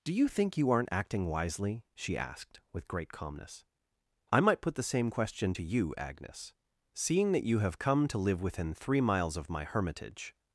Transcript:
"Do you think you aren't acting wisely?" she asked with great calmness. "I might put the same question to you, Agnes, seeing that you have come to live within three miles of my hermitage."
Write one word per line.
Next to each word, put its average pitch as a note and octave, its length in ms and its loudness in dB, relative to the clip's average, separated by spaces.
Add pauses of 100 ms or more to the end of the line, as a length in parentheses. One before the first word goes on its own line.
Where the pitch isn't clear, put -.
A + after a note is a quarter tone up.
"Do D#3 100 -4
you C4+ 140 4
think G3+ 300 0
you C#3 140 6
aren't A#2+ 200 4
acting G2 360 0
wisely?" F2 680 -2
she - 220 -4
asked - 460 -8 (100)
with - 160 -8
great E2 240 -6
calmness. - 540 -10 (680)
"I B2 80 6
might G3+ 220 4
put E3 140 -4
the C3 60 -4
same A#2+ 300 0
question G#2 440 -2
to F2+ 100 -4
you, E2+ 340 0
Agnes, - 560 -12 (400)
seeing G3 380 2
that F3 140 2
you A2+ 140 4
have G2 200 0
come C#3+ 300 4
to - 80 -2
live F#2+ 240 2
within F2 320 -2
three C3+ 280 0
miles F#2 360 2
of D2 120 -8
my D#2 140 -4
hermitage." - 720 -4 (180)